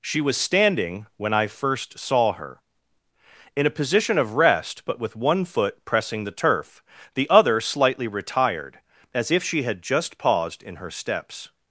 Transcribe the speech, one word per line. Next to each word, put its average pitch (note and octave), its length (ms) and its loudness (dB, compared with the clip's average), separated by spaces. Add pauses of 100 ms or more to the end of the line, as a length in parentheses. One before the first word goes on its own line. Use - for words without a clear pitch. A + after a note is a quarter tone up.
She - 180 -4
was C#3+ 160 0
standing A2+ 680 0 (120)
when G#2+ 160 -2
I G#2+ 140 2
first - 520 -6
saw A#2 340 2
her: D2+ 260 -14 (960)
in C#3+ 100 2
a D3+ 60 4
position F3 460 0
of A2 160 0
rest, B2+ 520 2
but - 140 -6
with A2+ 160 -6
one D#3 300 0
foot G#2 400 -2
pressing A2 380 -2
the G2+ 80 -6
turf, G#2+ 500 -2 (320)
the C3+ 160 -2
other D3 320 6
slightly C3 460 0
retired, G2+ 720 -4 (340)
as A#2+ 160 -2
if F3 140 2
she D3+ 200 -4
had G#2+ 180 -4
just D3+ 360 -2
paused F2 460 0
in F2+ 140 -14
her E2+ 120 -12
steps. - 600 -10 (200)